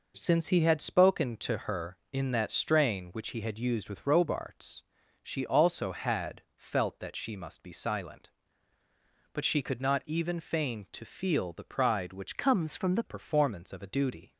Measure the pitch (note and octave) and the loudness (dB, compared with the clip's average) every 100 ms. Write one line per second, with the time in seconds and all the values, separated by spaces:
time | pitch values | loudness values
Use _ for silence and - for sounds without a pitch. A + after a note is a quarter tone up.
0 | _ - - E3+ - F3+ D#3+ D#3+ - - | _ 4 6 6 4 4 4 2 2 6
1 | F#3 - C3 A2+ - G#2 - F#2 E2+ - | 6 6 -4 -4 -2 -2 -2 -4 -4 -10
2 | _ C3+ C3+ B2 G#2+ - - D#3 C3+ G2 | _ -4 0 0 0 -2 2 4 4 0
3 | F2+ A2 - A#2 A2 G#2+ B2 A2+ - G2+ | -6 -8 -6 -4 -4 -2 -2 -2 -4 -6
4 | - D#3 D#3+ G2 - _ - - _ _ | 2 2 2 -2 -6 _ -12 -12 _ _
5 | _ _ - C3+ B2+ C3 E3+ - G2+ F2 | _ _ -8 -6 2 4 4 2 -4 -4
6 | B2+ G#2 E2+ - _ _ - C#3 G#2+ _ | -2 -2 -4 -10 _ _ -4 0 0 _
7 | F2+ - - G2+ E2 - F#2 - A2+ G#2+ | -10 -8 -8 -8 -10 -12 -12 -6 -4 -4
8 | E2+ D2 - _ _ _ _ _ _ _ | -6 -14 -20 _ _ _ _ _ _ _
9 | _ _ _ - - D3 - B2 C3+ C#3 | _ _ _ -6 -2 -2 -2 -4 0 -2
10 | - E3 E3 F3 - D#3+ C#3+ A2+ G2+ - | -2 -4 -2 -4 -2 -2 -2 -4 -10 -14
11 | - - F#3+ C#3 F2+ E2+ - - B2 G#2+ | -14 -6 0 0 0 -6 -8 0 2 2
12 | F2+ F#2+ G2 - C#4 G#3+ D#3+ - F#3 F#3+ | -2 -8 -10 -2 2 2 0 0 0 0
13 | - G2+ - D3+ C#3+ F2+ E2+ F2+ F#2+ C#3 | -2 -10 0 2 2 -2 -10 -10 -4 0
14 | C3+ A2 G2 | 0 -2 -16